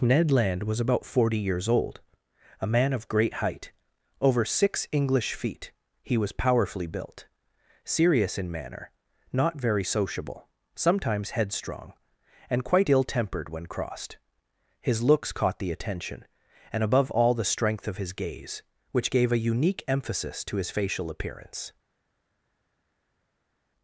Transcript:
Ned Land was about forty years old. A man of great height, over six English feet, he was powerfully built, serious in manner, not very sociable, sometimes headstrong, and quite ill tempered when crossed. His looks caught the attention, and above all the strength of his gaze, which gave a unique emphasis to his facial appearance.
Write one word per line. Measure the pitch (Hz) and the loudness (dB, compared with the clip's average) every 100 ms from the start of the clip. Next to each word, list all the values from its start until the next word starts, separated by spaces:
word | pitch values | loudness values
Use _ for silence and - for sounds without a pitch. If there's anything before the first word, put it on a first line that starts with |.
Ned | 120 139 165 | 4 4 4
Land | 135 104 92 | 4 2 0
was | 104 110 | -2 -2
about | 120 127 | 2 0
forty | - 127 113 110 | 2 2 2 2
years | 98 90 101 | 0 0 2
old. | 120 55 - _ _ _ _ - - | 2 0 -8 _ _ _ _ -20 -6
A | 107 | 0
man | 117 139 | 2 2
of | 131 - | -2 0
great | 107 113 | 2 2
height, | - 98 85 - _ _ _ _ _ | 0 -2 -4 -14 _ _ _ _ _
over | 135 123 | 2 4
six | 110 - 202 - - | 0 2 2 0 -2
English | 147 139 131 - | -2 2 0 0
feet, | - 113 - - _ _ _ | -4 -6 -6 -16 _ _ _
he | - 117 | -2 0
was | 104 | 0
powerfully | - 127 127 98 95 85 | 0 2 2 2 -2 -6
built, | 90 - - - _ _ _ _ _ | -6 -8 -14 -20 _ _ _ _ _
serious | - - 170 139 95 - | -6 2 4 4 2 -2
in | 92 | -4
manner, | 82 64 - - _ _ _ _ | -6 -8 -12 -14 _ _ _ _
not | 131 156 - | 0 0 0
very | 120 104 | 0 0
sociable, | 92 110 98 - 73 - - _ _ | 0 0 0 -4 -8 -12 -16 _ _
sometimes | - 165 196 127 104 98 | -2 0 2 0 -2 -2
headstrong, | - 104 - - 73 - - _ _ _ _ - | -4 -2 -4 -8 -10 -12 -20 _ _ _ _ -4
and | 127 | -4
quite | - 185 196 | 2 2 6
ill | 135 | 4
tempered | 135 127 107 87 73 | 4 -2 -2 -4 -6
when | 82 87 | -8 -8
crossed. | - - - - - _ _ _ _ _ _ | -6 -6 -8 -14 -16 _ _ _ _ _ _
His | - 110 | -2 2
looks | 120 151 - | 4 4 2
caught | - 98 - | 0 -2 0
the | 92 | -4
attention, | 80 - 90 - - - _ _ _ - | -4 -4 -6 -8 -12 -16 _ _ _ -6
and | 110 | -2
above | 107 127 135 | 4 4 4
all | 120 117 | 2 4
the | 120 | 2
strength | 101 - 110 110 - | 0 0 0 0 -6
of | 92 | -6
his | 92 | -6
gaze, | - 90 69 69 - _ _ _ | -4 -6 -6 -12 -14 _ _ _
which | 127 - | -2 2
gave | 127 123 | 2 4
a | 120 | 2
unique | 117 117 165 196 - | 2 2 2 0 -2
emphasis | 135 - 101 76 - | -2 -2 -4 -6 -8
to | - 101 | -4 -2
his | 90 | -2
facial | - 98 - 82 | -2 -2 -2 -6
appearance. | 78 87 55 - - - _ _ _ _ _ _ _ _ _ _ _ _ _ _ _ _ _ _ _ _ _ | -4 -6 -8 -14 -14 -14 _ _ _ _ _ _ _ _ _ _ _ _ _ _ _ _ _ _ _ _ _